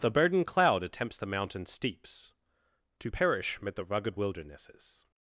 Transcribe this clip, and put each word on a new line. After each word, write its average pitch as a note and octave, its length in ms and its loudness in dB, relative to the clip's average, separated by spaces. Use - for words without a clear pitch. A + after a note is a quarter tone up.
"The A#2+ 80 2
burdened E3+ 380 4
cloud C#3+ 340 4
attempts A2 380 -6
the G#2 80 -4
mountain G2 400 -2
steeps, - 680 -6
To A#2 100 -6
perish C3+ 520 0
'mid G2+ 140 -6
the - 80 -4
rugged G2 340 -2
wildernesses." F2 920 -6